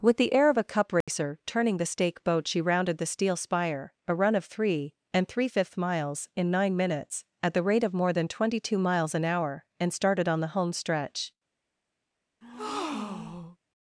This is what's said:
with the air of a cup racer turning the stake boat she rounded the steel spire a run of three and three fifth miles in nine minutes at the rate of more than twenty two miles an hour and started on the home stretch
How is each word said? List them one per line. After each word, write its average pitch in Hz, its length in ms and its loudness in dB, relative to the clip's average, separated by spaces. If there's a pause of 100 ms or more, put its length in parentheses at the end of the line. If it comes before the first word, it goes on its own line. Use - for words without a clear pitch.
with 226 160 6
the 247 160 4
air 285 160 6
of 285 80 4
a 208 60 2
cup - 300 -2
racer 160 520 -2
turning 226 320 0
the 170 80 0
stake - 380 -2
boat 165 240 0
she - 120 0
rounded 175 380 0
the 165 80 -4
steel 190 300 0
spire 165 580 -4 (140)
a 175 80 0
run 202 180 2
of 190 120 0
three 165 500 -2 (180)
and 185 140 2
three 254 200 0
fifth 202 320 -2
miles 165 600 -2
in 175 160 0
nine 190 240 2
minutes 175 480 -4 (180)
at 170 100 0
the 175 120 2
rate 220 180 4
of 196 100 0
more 180 200 2
than 165 160 0
twenty 226 320 -2
two 208 180 -2
miles 180 340 0
an 160 120 0
hour 165 400 -2 (160)
and 175 120 0
started 185 360 2
on 160 100 2
the 160 160 -4
home 175 180 0
stretch - 600 -4 (2500)